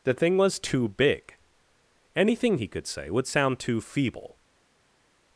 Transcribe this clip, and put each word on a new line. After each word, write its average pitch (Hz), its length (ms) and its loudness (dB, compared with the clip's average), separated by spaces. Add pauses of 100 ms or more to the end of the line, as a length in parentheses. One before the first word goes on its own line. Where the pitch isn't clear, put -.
The 131 120 2
thing 175 200 2
was 190 220 4
too 127 320 0
big. 110 460 0 (800)
Anything 214 420 2
he 113 140 -4
could - 180 -8
say 71 220 -10
would 120 180 -2
sound 135 320 0
too 113 220 -2
feeble. - 580 -6 (960)